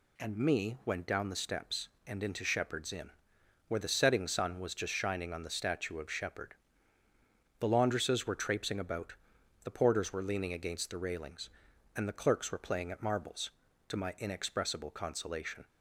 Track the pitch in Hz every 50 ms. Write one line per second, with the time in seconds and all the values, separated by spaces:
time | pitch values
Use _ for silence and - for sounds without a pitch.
0 | _ _ _ - 110 110 104 104 127 160 147 110 95 110 123 135 - 117 98 90
1 | 87 - 101 98 104 98 90 - - - 98 82 - - - - - - _ _
2 | _ - 107 98 104 101 92 - 92 - - 90 85 - - 80 78 - 101 87
3 | 73 - - _ _ _ _ _ _ _ _ _ _ _ 113 107 101 98 - -
4 | - 135 127 104 92 85 - - 95 90 90 90 92 85 - - 90 87 - -
5 | - 98 95 90 87 87 85 82 82 80 - - - 95 85 - - - 87 80
6 | 78 - - - 101 92 - - 71 - - _ _ _ _ _ _ _ _ _
7 | _ _ _ _ _ _ _ _ _ _ _ _ 120 107 110 120 123 123 123 123
8 | - - 127 117 - - 95 - - - 104 104 - - 104 101 95 90 87 85
9 | 85 - - _ _ _ _ _ _ _ _ _ - - - - 127 120 110 107
10 | 92 - - 95 95 98 101 101 95 90 87 85 85 87 85 82 - - - 87
11 | 90 90 87 85 78 71 87 - - - - - - - _ _ _ _ _ -
12 | 104 101 101 - - 151 113 - - - - - - - 104 90 87 87 95 -
13 | - 107 104 98 78 - - - - - _ _ _ _ _ _ _ _ - 104
14 | 92 92 - - 117 101 95 - - - - 104 90 - - 82 76 73 - -
15 | - 82 76 - - 78 82 80 78 - - - 71 _ _ _